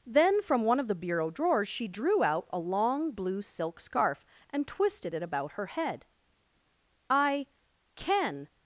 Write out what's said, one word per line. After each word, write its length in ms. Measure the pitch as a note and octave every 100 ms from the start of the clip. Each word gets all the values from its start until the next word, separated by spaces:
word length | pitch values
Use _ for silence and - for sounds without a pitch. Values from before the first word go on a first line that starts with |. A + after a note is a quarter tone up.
Then 360 | - B3 F4 G4+
from 220 | - B3+
one 160 | A3 B3+
of 80 | A#3+
the 80 |
bureau 340 | F3+ F3 E3+ D#3+
drawers 380 | E3 E4+ B3+ G3+
she 200 | - A3+
drew 360 | F3+ D4 G#4
out 240 | E3+ D#3+ -
a 80 | F#3
long 520 | E3+ F#3+ A3+ C#4 D#4+
blue 300 | G3+ F#3 F#3+
silk 380 | G3+ - E3 -
scarf, 460 | - - G3 C#3+ _ - _
and 160 | C#4+
twisted 480 | C#4+ - G4 - F3
it 80 | D#3+
about 300 | E3 C#3+ C#3+
her 140 | - F#3+
head. 400 | - D#4 C3+ - _ _ _ _ _ _ _ _ _ _
"I 380 | C4+ C#4+ C#4+ C4+ _ _ _ _
can 520 | - - G4+ C4 C#3+ D3 _